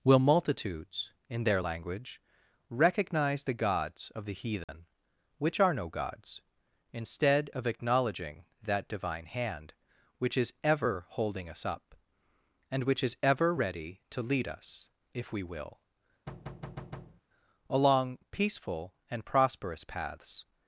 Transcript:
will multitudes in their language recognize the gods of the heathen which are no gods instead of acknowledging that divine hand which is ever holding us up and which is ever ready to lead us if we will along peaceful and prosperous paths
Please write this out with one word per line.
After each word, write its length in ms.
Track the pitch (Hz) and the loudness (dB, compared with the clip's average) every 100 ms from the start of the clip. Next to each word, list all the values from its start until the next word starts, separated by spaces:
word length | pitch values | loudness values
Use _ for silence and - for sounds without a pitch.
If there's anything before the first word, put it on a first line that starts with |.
will 160 | 131 131 | 8 8
multitudes 920 | 131 165 165 - 101 80 - - - _ _ | 8 6 4 -2 -2 -6 -6 -8 -8 _ _
in 140 | 117 | 0
their 180 | 110 95 | 2 2
language 640 | 85 85 85 98 123 - _ _ _ _ _ | 2 -4 -6 -8 -8 -16 _ _ _ _ _
recognize 720 | 120 165 196 185 160 143 139 | 4 4 4 -2 0 0 0
the 120 | - | -2
gods 580 | 113 107 90 78 - - | 0 2 2 0 -6 -10
of 120 | 110 104 | -8 -6
the 60 | |
heathen 540 | 95 117 104 82 76 82 _ _ _ _ _ | -6 -4 -4 -6 -12 -18 _ _ _ _ _
which 200 | 151 - | -2 4
are 140 | 185 | 2
no 140 | 123 85 | 2 -2
gods 540 | 80 69 - - - _ _ _ _ _ | -4 -4 -6 -14 -14 _ _ _ _ _
instead 560 | 120 113 - 143 143 147 | -10 -6 2 4 4 0
of 120 | 131 | -4
acknowledging 760 | 120 - 117 127 123 95 80 78 - _ | -4 -2 2 2 2 -2 -8 -10 -20 _
that 280 | - 101 - | -2 -2 -2
divine 360 | 101 90 82 | -6 -4 -6
hand 480 | 80 123 120 80 76 _ _ _ _ _ | -6 -6 -4 -6 -12 _ _ _ _ _
which 180 | 123 - | 0 2
is 160 | 120 _ | 0 _
ever 420 | 151 156 120 92 - | 2 2 2 -2 -6
holding 380 | - 107 95 87 | -2 -2 -2 -8
us 160 | 80 | -6
up 300 | 98 82 _ - _ _ _ _ _ _ _ | -4 -6 _ -20 _ _ _ _ _ _ _
and 120 | 135 | -2
which 200 | 127 131 | 2 2
is 140 | 127 - | 0 2
ever 320 | 135 135 165 | 2 4 2
ready 480 | 170 101 87 80 92 _ | 2 -2 -2 -10 -14 _
to 120 | - | -8
lead 260 | 117 139 98 | -2 0 -2
us 400 | 76 - - - _ _ | -8 -10 -12 -12 _ _
if 180 | 123 - | -10 -6
we 120 | 107 | -6
will 360 | 87 82 - - _ _ _ _ - - - - - - - - - - _ _ _ _ _ | -6 -8 -10 -12 _ _ _ _ -16 -14 -14 -14 -12 -12 -12 -14 -16 -20 _ _ _ _ _
along 480 | 135 139 135 131 127 _ | 4 6 4 2 -8 _
peaceful 640 | - 208 - - 82 85 _ _ | -2 -2 -2 -6 -6 -8 _ _
and 160 | 117 | -10
prosperous 580 | - 135 165 - 95 80 | 0 4 4 2 -8 -8
paths 600 | - 90 76 76 - - - _ | -8 -6 -6 -8 -6 -6 -8 _